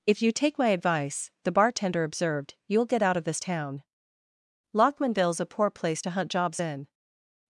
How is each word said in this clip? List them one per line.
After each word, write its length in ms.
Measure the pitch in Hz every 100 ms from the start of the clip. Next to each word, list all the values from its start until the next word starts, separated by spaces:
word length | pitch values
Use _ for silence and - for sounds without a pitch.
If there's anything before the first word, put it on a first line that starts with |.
| -
"If 120 | 208
you 80 | 226
take 260 | - 294 294
my 120 | 240
advice," 600 | 185 175 165 143 - - _
the 80 | 180
bartender 520 | 175 226 - 190 170
observed, 520 | 156 - 170 147 143 _
"you'll 220 | _ 208 240
get 160 | 233
out 140 | 196 180
of 60 |
this 160 | 160 160
town. 460 | - 170 143 139 _ _ _ _ _ _ _ _ _
Lockmanville's 680 | 214 247 285 269 202 180 165
a 40 |
poor 260 | 175 - 208
place 300 | - 170 160
to 100 | 185
hunt 200 | 180 165
jobs 300 | 185 175 160
in." 300 | 165 143 143 _ _ _ _ _ _